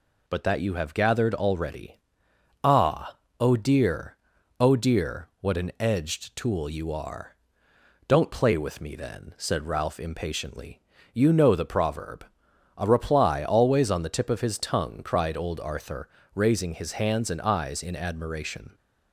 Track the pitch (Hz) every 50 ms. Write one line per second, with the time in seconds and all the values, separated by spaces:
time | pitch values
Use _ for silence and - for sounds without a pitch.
0 | _ _ _ _ _ _ 87 85 - 95 98 69 82 101 87 87 82 78 - -
1 | 104 110 117 117 113 113 104 - 101 101 95 85 85 76 - 60 53 - - _
2 | _ _ _ _ _ _ _ _ _ _ _ _ - 139 143 127 90 78 - -
3 | - - - _ _ _ _ _ 123 123 127 113 101 131 139 139 123 90 78 -
4 | - - _ _ _ _ _ _ _ _ _ _ 123 131 135 120 107 127 123 101
5 | 80 69 - - - _ _ _ - 98 95 95 90 87 - _ 110 113 110 90
6 | 76 80 - - - - _ - - 123 104 85 76 76 78 78 80 80 76 78
7 | 73 65 - - - - _ _ _ _ _ _ _ _ _ _ _ _ _ _
8 | _ - 135 160 165 - - - - 120 92 78 73 67 - - 78 73 73 78
9 | 73 60 52 50 50 - - _ - - 87 78 73 76 76 78 78 80 - -
10 | - 85 80 - - 80 78 - - 73 - - 65 67 62 _ _ _ _ _
11 | _ _ _ 113 131 156 165 160 151 127 95 80 82 - - 98 87 78 76 73
12 | - - 57 - - _ _ _ _ _ _ _ _ _ _ - 104 98 120 120
13 | - - 147 139 123 85 73 71 73 - 104 110 123 127 139 139 139 101 95 87
14 | 82 82 - - 123 - 117 - - 117 101 - - - - 110 80 58 55 53
15 | - - - 90 82 80 78 76 85 87 85 78 - 76 76 76 - - 85 -
16 | - _ _ _ _ _ _ 95 104 113 117 - 92 85 80 - 85 85 - -
17 | 107 107 - 113 117 - 87 80 - 107 104 87 76 67 71 - - 87 87 -
18 | 85 90 82 80 80 80 80 78 76 - - - 55 - _ _ _ _ _ _
19 | _ _